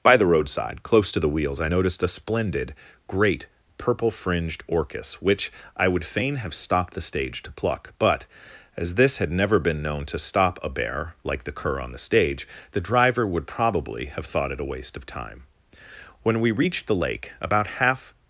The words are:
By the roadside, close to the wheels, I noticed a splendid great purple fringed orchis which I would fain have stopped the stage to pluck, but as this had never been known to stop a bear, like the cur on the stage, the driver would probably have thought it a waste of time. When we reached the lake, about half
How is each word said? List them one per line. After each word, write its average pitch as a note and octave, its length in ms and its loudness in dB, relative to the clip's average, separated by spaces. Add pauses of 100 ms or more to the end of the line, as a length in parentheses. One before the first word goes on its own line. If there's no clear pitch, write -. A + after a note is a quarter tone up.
By B2+ 140 6
the G#2+ 80 4
roadside, D2+ 560 0
close A2 320 4
to G2 80 -2
the D#2 100 0
wheels, C#2+ 300 -2
I D#2+ 80 -2
noticed F2+ 380 0
a F2 40 0
splendid E2+ 680 -2 (340)
great G2 400 0 (300)
purple A#2 340 0
fringed E2+ 560 -2
orchis - 540 -4
which G2 300 2 (240)
I F#2 120 2
would F2+ 180 2
fain C3+ 320 -2
have G2 160 -6
stopped - 420 0
the - 80 -4
stage - 420 -4
to - 80 -14
pluck, - 460 -4
but F#2+ 280 4 (500)
as F2 200 -2
this C3 220 6
had E2 140 0
never G2 260 4
been D2+ 240 2
known D2 240 -4
to D#2 140 -4
stop F#2 420 2
a - 60 -6
bear, C2+ 560 -4
like C#2 220 -4
the C#2 60 -4
cur C#2 280 -4
on B1 140 -8
the B1 40 -8
stage, D2+ 480 2 (260)
the G2 100 -2
driver B2 440 2
would E2+ 220 -2
probably D2 600 -2
have - 180 -8
thought C#2+ 260 -2
it C2+ 80 -6
a C#2+ 60 -4
waste C2 320 -6
of - 80 -14
time. A1+ 380 -12 (800)
When A2+ 180 2
we A2+ 100 4
reached C#3+ 360 0
the G#2+ 80 4
lake, B1+ 440 -2
about G#2 280 2
half - 480 0 (140)